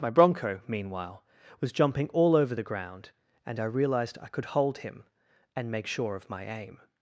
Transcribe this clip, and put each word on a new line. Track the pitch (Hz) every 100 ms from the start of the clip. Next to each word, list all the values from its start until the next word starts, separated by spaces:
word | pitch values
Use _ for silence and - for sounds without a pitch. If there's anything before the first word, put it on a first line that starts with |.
My | 120
bronco, | 123 175 175 110 98 -
meanwhile, | 107 98 92 90 95 _ _ - -
was | 131
jumping | - 147 135 143
all | 160 170
over | 160 135
the | 113
ground, | 104 104 90 92 - _ _ _ -
and | 113
I |
realized | 110 123 139 123 120 -
I | -
could | - -
hold | 147 139 131
him | 107 95 - _ _ _ _ -
and | 117
make | 113 104
sure | - 113
of | 95 -
my | 95
aim. | 98 110 101 - _ _